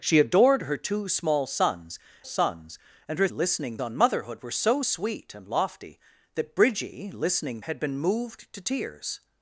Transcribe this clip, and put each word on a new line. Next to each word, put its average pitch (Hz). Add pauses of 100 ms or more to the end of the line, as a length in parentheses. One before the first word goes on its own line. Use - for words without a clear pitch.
She -
adored 185
her 139
two 208
small 151
sons 90 (240)
sons, 85 (280)
and 160
her 190
listening 127
on 117
motherhood 147
were 120
so 262
sweet 214
and 98
lofty 104 (360)
that 156
Bridgie, 190
listening 131
had 139
been 139
moved 220
to -
tears. 165 (200)